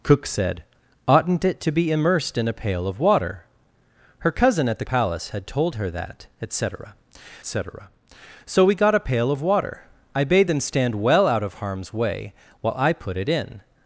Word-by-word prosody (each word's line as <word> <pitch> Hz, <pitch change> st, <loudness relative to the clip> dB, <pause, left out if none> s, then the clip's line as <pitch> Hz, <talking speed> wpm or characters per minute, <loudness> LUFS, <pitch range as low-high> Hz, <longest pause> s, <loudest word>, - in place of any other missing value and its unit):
Cook 145 Hz, -1 st, +5 dB
said: -, -, -3 dB, 0.4 s
Oughtn't 180 Hz, +1 st, +4 dB
it 185 Hz, -, 0 dB
to 160 Hz, -, 0 dB
be 165 Hz, +1 st, +1 dB
immersed 155 Hz, +1 st, +1 dB
in 115 Hz, -2 st, -1 dB
a 115 Hz, -, -1 dB
pail 95 Hz, -5 st, -4 dB
of 95 Hz, +1 st, -6 dB
water? 155 Hz, -, +2 dB, 0.7 s
Her 165 Hz, -, +1 dB
cousin 240 Hz, -, +3 dB
at 115 Hz, -, -2 dB
the -, -, -5 dB
Palace 110 Hz, -10 st, -2 dB
had 100 Hz, -2 st, -8 dB
told 155 Hz, +8 st, -2 dB
her 105 Hz, -3 st, -4 dB
that, 85 Hz, 0 st, -10 dB
et -, -, -9 dB
cetera -, -, -5 dB, 0.5 s
cetera. -, -, -7 dB, 0.6 s
So 190 Hz, -, +5 dB
we 200 Hz, +2 st, +4 dB
got 210 Hz, +2 st, +4 dB
a -, -, +5 dB
pail 125 Hz, -6 st, -1 dB
of 145 Hz, -1 st, -2 dB
water; 190 Hz, +3 st, 0 dB, 0.3 s
I 140 Hz, +1 st, +1 dB
bade 185 Hz, +4 st, +5 dB
them 155 Hz, -5 st, 0 dB
stand 125 Hz, -5 st, 0 dB
well 105 Hz, +4 st, +4 dB
out 115 Hz, -4 st, +1 dB
of 100 Hz, -4 st, -6 dB
harm's 95 Hz, -3 st, -8 dB
way, 110 Hz, -2 st, -4 dB, 0.3 s
while 115 Hz, -, -1 dB
I 145 Hz, +5 st, +2 dB
put 95 Hz, -, -8 dB
it 95 Hz, -, -4 dB
in. 135 Hz, -9 st, -2 dB
130 Hz, 195 wpm, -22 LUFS, 105-170 Hz, 0.7 s, Cook